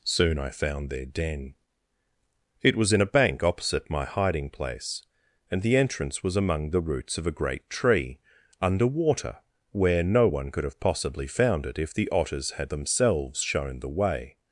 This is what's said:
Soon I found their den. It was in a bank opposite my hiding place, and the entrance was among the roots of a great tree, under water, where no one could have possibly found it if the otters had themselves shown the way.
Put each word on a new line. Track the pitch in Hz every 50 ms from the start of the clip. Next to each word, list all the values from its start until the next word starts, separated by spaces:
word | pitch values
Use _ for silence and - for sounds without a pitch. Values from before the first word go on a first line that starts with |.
| _
Soon | - - - 90 82 78 71
I | 69 67
found | - - 80 73 73 71 71 67
their | 67 65 65
den. | 65 - - 82 80 78 71 67 67 67 _ _ _ _ _ _ _ _ _ _ _ _ _ _ _ _ _ _ _ _ _
It | - 131 -
was | 110 110 98
in | 107 98
a | 101
bank | 101 - 143 131 101 69 - -
opposite | 87 87 - - - - 71 - -
my | 80 71 67
hiding | - - 98 98 95 85 78 69 69
place, | - - 73 64 62 - - - - - _ _ _ _ _ _ _ _ _ _
and | 90 92
the | 98 113 123
entrance | 131 135 127 - - 71 69 - - -
was | 95 90
among | 101 98 92 82 76 76 76
the | 80 92
roots | 82 80 71 64 - - -
of | - 80
a | 85
great | 78 - 76 67 65 - _ _
tree, | - - - 123 113 80 65 64 65 _ _ _ _ _ _ _ _ _
under | 95 92 95 95 117
water, | 127 139 160 170 156 135 - - 64 - - _ _ _ _ _ _
where | - 101 92 90 87 85 85
no | 90 107 123 120
one | 101 73 69 69 69
could | - - 73
have | 71 - _
possibly | - 95 82 - - 73 - - 69
found | 71 - - 123 123 98 76 69
it | - -
if | - 80 - -
the | 107 107 -
otters | 80 90 76 - 76 69 67 -
had | - - 73 69
themselves | - 73 71 - - - 127 117 92 76 67 65 65 -
shown | - - - 80 69 69 65 64
the | 60 67
way. | 71 87 101 95 78 60 - - _ _ _ _